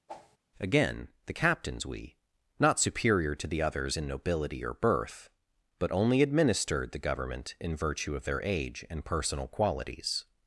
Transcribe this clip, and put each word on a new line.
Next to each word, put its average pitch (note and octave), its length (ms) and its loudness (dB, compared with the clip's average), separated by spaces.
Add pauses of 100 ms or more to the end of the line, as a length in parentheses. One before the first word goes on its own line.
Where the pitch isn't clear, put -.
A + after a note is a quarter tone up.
(600)
Again, F#2 480 2 (180)
the F#2 80 -8
captains D3+ 540 -2
we A2 300 -10 (420)
not D3 200 4
superior F2+ 560 4
to - 120 -6
the D#2 140 -2
others C#2 360 0
in D2+ 100 -2
nobility C#2 580 -2
or A#1+ 100 -4
birth, - 560 0 (500)
but F2 100 0
only A#2+ 320 4
administered B2 680 2
the - 60 -8
government B1+ 600 -4
in E2 160 -2
virtue D2 400 -2
of C2+ 100 -4
their C#2 180 -2
age D2 460 -2
and D#2 160 -6
personal D2 440 -2
qualities. - 760 -2 (220)